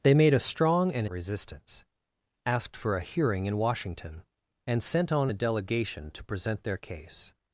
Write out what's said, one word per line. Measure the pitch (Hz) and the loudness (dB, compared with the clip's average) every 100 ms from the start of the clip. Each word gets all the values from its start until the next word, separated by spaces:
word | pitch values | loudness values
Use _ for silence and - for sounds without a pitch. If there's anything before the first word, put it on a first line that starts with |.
They | 139 | 8
made | 143 156 | 8 8
a | 135 | 6
strong | - - 160 170 185 | 0 0 2 4 2
and | 127 107 | -2 -4
resistance, | 90 90 104 - 73 - - - _ _ _ _ _ | -4 -4 -4 -6 -10 -12 -14 -14 _ _ _ _ _
asked | - 120 - - | -2 -2 -4 -4
for | 113 95 | -2 -2
a | |
hearing | 90 170 139 95 98 | -2 0 0 2 0
in | 104 | 0
Washington | 113 127 95 85 85 80 - _ _ _ - | 0 -2 -6 -10 -12 -14 -18 _ _ _ -4
and | 117 | -2
sent | - 165 180 | 0 0 2
on | 151 135 | 2 2
a | |
delegation | 101 117 110 98 117 110 - 76 | 0 0 0 0 -2 0 -6 -10
to | - | -12
present | - 98 113 107 | -6 -4 -2 -4
their | - 95 | -4 -6
case. | - 82 76 - - _ _ | -6 -12 -10 -14 -14 _ _